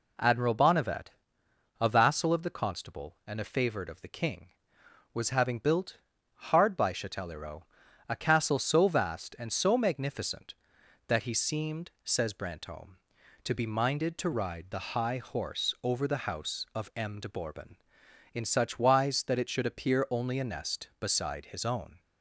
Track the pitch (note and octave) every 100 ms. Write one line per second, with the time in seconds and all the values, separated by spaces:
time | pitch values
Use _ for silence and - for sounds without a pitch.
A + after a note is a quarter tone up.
0 | _ - A#2 A#2+ B2 A2+ D3 F3 A2+ -
1 | - _ _ _ _ _ _ _ A2+ A2+
2 | A#2+ - E3 E3 E3+ - G#2+ F2+ - -
3 | D2 _ - G#2+ G#2 - B2 G#2+ E2+ D#2+
4 | - - D#3+ F2 F2 _ _ _ - -
5 | _ A#2+ A2+ C3 B2+ A#2+ D3 E3+ F#3+ -
6 | _ _ _ _ - D#3+ G#3 F3+ G2+ F2+
7 | G2 - F2 D#2 D2+ D2+ - _ - _
8 | - A#2 - D#3+ - C#3 - D#3+ F#3+ D#3
9 | F2+ E2 - - A#2 - F#3 B3 A3 C#3
10 | C3+ - - - - - _ _ _ _
11 | - A2+ B2 A2+ - D3+ D#3 D#3 F3 _
12 | - - A2+ G2+ F#2+ D#2 - D#2+ E2 F#2
13 | _ _ - - - A2+ A2+ G#2+ B2 C#3+
14 | D#3+ E3+ F3+ B2 F#2+ E2+ F#2 G2 - A#2+
15 | A#2 B2+ - B2 E2 - - - B2 B2
16 | C#3 C#3 - D#2+ - - - A2+ G#2 -
17 | G#2+ G#2 G2+ F#2+ D#2+ D2 E2 - _ _
18 | - - - A#2+ A2+ - A#2 - A#2+ C3+
19 | C#3 C3+ - B2 A#2 - B2 - C3+ C3
20 | C3+ A#2+ B2 C3 B2+ D2+ - - - _
21 | G#2 - E2 C#2+ - - A2+ B2 - -
22 | _ _